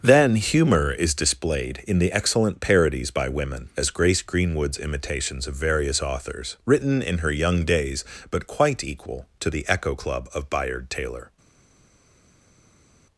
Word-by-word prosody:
Then 130 -2 +8
humor 105 - +4
is 80 +3 +1
displayed 65 -2 -1
in 95 -3 +2
the 90 +1 +2
excellent 105 +1 +1
parodies 65 -1 +3
by 65 - -1
women 65 -2 -6
as - - +1
Grace 90 +2 +3
Greenwood's 80 -5 -1
imitations 70 -2 -4
of 75 - -9
various 75 -1 0
authors, - - -6
written 135 0 +3
in 90 - -2
her 80 -3 -1
young 85 +3 +1
days, 70 -4 0 0.3
but - - -3
quite 145 -4 +1
equal - - -10
to - - -1
the - - -6
"Echo - - 0
Club" 60 0 -6
of 70 -1 -7
Bayard 65 0 -4
Taylor. - - -7
80 Hz, 145 wpm, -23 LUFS, 70-100 Hz, 0.3 s, Then